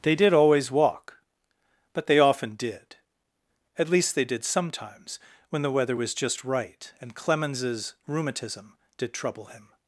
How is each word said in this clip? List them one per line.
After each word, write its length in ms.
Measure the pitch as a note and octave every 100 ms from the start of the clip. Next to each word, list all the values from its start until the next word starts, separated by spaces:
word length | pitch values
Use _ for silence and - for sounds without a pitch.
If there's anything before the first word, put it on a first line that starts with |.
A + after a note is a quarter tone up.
They 120 | D#3
did 180 | D#3 G3+
always 380 | E3 D3+ D3 B2
walk, 460 | C3+ C#3+ - - - _ _ _ _ _ _ _
but 140 | - -
they 120 | D3
often 360 | C#3 C#3 A2+
did. 400 | G#2+ A#2+ F#2+ _ - _ _ _ _ _ _ _ -
At 120 | D#3+
least 260 | F3+ E3+
they 100 | -
did 180 | B2+ A#2+
sometimes, 760 | - - E3+ - G#2+ - - - _ _ _
when 120 | D3+
the 100 | C#3+
weather 240 | C3+ B2+
was 200 | B2 A#2
just 300 | - B2 -
right 460 | B2+ C3 G2 _ - _
and 140 | B2
Clemens's 800 | - - D#3 D3+ C3 B2+ A#2 G#2 _ -
rheumatism 680 | D3+ F3+ - A2+ - G#2+ _ _ -
did 160 | A#2+
trouble 340 | - B2+ G#2+ G#2
him. 220 | A2 G#2 _